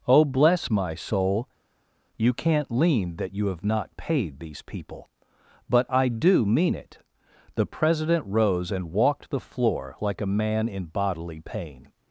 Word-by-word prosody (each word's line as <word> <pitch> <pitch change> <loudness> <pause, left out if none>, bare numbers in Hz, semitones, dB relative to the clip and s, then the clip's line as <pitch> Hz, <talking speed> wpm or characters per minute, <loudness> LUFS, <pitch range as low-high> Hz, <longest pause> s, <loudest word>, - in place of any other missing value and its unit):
Oh 145 +5 +8
bless 150 +3 +3
my 95 -6 0
soul, 95 +6 -1 0.7
you 120 +3 +3
can't 150 0 0
lean 115 - +1
that 95 - -5
you 105 0 -1
have 90 -3 -4
not 110 0 -2
paid 105 - -2
these 75 -3 -11
people?" - - -11 0.6
"But 125 +1 +4
I 130 0 +3
do 125 - +4
mean 130 - +3
it!" - - -14 0.6
The - - +2
president 160 +1 +1
rose 95 -4 +1
and 90 -4 -4
walked 130 +8 +1
the 140 - -2
floor 120 -2 -2
like 100 -3 -2
a 100 - -2
man 110 +2 0
in 95 -5 -6
bodily 85 -2 -4
pain. 80 - -9
110 Hz, 160 wpm, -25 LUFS, 95-130 Hz, 0.7 s, Oh